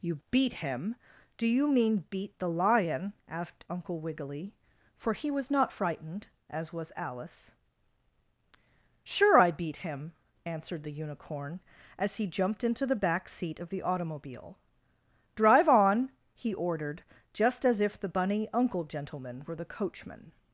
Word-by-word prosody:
"You 170 -2 -3 0.2
beat 255 0 +4
him? 155 - -4 0.4
Do 230 - -1
you 250 +5 +4
mean 220 - +3
beat 195 +1 -7
the 180 - -2
Lion?" 190 +1 +2
asked 170 +1 -8
Uncle 175 0 -6
Wiggily 155 +3 -8 0.4
for 225 - -1
he 295 +7 -4
was 275 -2 -2
not 275 -2 +3
frightened 170 +4 -4 0.2
as 160 +1 -6
was 165 -2 -8
Alice. 125 +6 -9 1.5
"Sure 405 0 +7
I 180 - +10
beat 160 -2 -5
him," 155 -1 -8 0.3
answered 160 -1 -6
the 150 -1 -8
Unicorn, 150 +2 -8 0.4
as 200 +1 -1
he 215 - -1
jumped 190 +6 -1
into 235 +3 0
the 270 - +2
back 185 -4 0
seat 165 -3 -5
of 175 0 -9
the 190 -1 -5
automobile. 160 -7 -5 0.8
"Drive 220 +10 +8
on!" 230 +1 +6 0.2
he 230 -4 -4
ordered 165 -3 -4 0.3
just 245 +4 +2
as 240 -4 +4
if 205 0 0
the 195 - -5
bunny 195 +4 0
uncle 235 -7 +1
gentleman 145 -4 -9
were 165 - -6
the 170 +1 -8
coachman. 195 +2 -8
180 Hz, 150 wpm, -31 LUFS, 160-220 Hz, 1.5 s, I